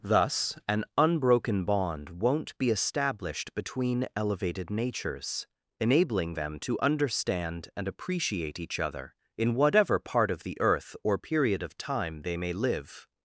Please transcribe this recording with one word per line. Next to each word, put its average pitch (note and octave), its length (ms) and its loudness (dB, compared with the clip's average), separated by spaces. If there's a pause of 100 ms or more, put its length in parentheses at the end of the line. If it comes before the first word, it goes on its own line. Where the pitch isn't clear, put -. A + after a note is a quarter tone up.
Thus G2+ 540 2 (100)
an G#2+ 160 2 (140)
unbroken B2+ 680 4
bond E2+ 460 0
won't A#2 480 -2
be B2+ 120 2
established G#2+ 840 -2
between B2 600 -2
elevated F#2 540 -2
natures, G#2 760 -4 (340)
enabling A2+ 560 2
them D2+ 260 -4
to - 220 -2
understand G2 920 0
and G2 120 -4
appreciate F#2+ 720 -4
each E2+ 200 -6
other, C#2+ 360 -4 (220)
in A#2 180 2
whatever C#3+ 440 4
part A2 300 2
of F2 140 -4
the F2+ 160 -6
earth F#2 440 2
or G2+ 140 2
period A#2 460 0
of - 160 -8
time E2+ 440 -4
they F2 140 -2
may F2 160 -2
live. F2 560 -4 (160)